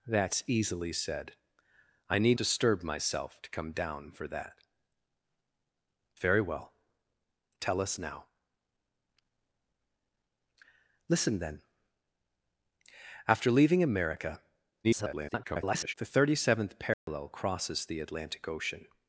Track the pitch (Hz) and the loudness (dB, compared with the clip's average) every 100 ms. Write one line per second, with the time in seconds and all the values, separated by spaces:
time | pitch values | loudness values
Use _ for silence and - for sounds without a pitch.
0 | - 107 92 - - 113 104 87 85 78 | 2 2 2 -2 0 0 2 -2 -4 -4
1 | - 73 69 - _ _ _ _ _ _ | -4 -6 -8 -18 _ _ _ _ _ _
2 | _ 101 113 120 104 - 120 95 85 73 | _ 4 4 4 2 2 2 2 -2 -4
3 | - 76 71 - - - 80 80 85 73 | -2 -4 -6 -12 -10 -8 -6 -4 -4 -6
4 | 76 - 73 73 - - _ _ _ _ | -12 -10 -8 -8 -10 -18 _ _ _ _
5 | _ _ _ _ _ _ _ _ _ _ | _ _ _ _ _ _ _ _ _ _
6 | _ _ 90 101 90 76 - _ _ _ | _ _ 2 4 2 -4 -8 _ _ _
7 | _ _ _ _ _ _ - 92 95 - | _ _ _ _ _ _ -2 0 -2 -4
8 | 82 69 - _ _ _ _ _ _ _ | -8 -10 -18 _ _ _ _ _ _ _
9 | _ _ _ _ _ _ _ _ _ _ | _ _ _ _ _ _ _ _ _ _
10 | _ _ _ _ _ _ - _ _ _ | _ _ _ _ _ _ -20 _ _ _
11 | - 165 - 101 82 76 _ _ _ _ | 0 2 2 0 -4 -8 _ _ _ _
12 | _ _ _ _ _ _ _ _ - - | _ _ _ _ _ _ _ _ -20 -20
13 | - - - 110 127 123 151 180 165 98 | -20 -8 0 2 4 6 6 6 4 2
14 | 82 76 80 76 _ _ _ _ 110 113 | 0 -2 -6 -8 _ _ _ _ 2 2
15 | 85 76 76 110 - 80 95 107 - - | 0 -4 -6 -6 -4 -4 0 -2 -4 -6
16 | 107 135 147 147 - 113 101 - - 110 | 0 4 4 4 2 2 0 -4 -4 -4
17 | - 73 71 - 101 92 - 78 - 80 | -4 -8 -8 -4 -2 -2 -4 -6 -6 -6
18 | 76 80 78 - - 80 - 73 - _ | -6 -8 -8 -8 -8 -4 -6 -6 -16 _